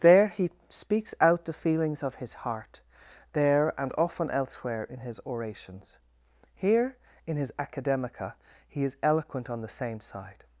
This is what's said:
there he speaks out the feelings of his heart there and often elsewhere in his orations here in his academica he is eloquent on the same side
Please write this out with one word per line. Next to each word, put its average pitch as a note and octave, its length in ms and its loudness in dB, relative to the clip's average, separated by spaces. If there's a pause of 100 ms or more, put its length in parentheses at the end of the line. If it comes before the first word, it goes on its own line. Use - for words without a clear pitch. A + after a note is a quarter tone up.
there F#3+ 280 10
he F#3 200 -2 (180)
speaks - 540 -2
out E3+ 240 4
the D#3+ 80 -6
feelings D#3+ 480 -2
of C3+ 140 -4
his - 180 -10
heart - 480 -8 (520)
there D3 460 4
and C3+ 200 -4
often E3+ 320 0
elsewhere B2 520 -2
in B2 180 -12
his A#2+ 260 -10
orations A2 720 -10 (560)
here A#3 420 0 (300)
in D#3 100 -2
his C#3+ 220 -4
academica C3 760 -4 (340)
he C#3+ 160 -4
is C3+ 200 -2
eloquent D3+ 440 0
on A#2 140 -6
the A2 80 -8
same A2+ 300 -6
side G2 460 -12 (160)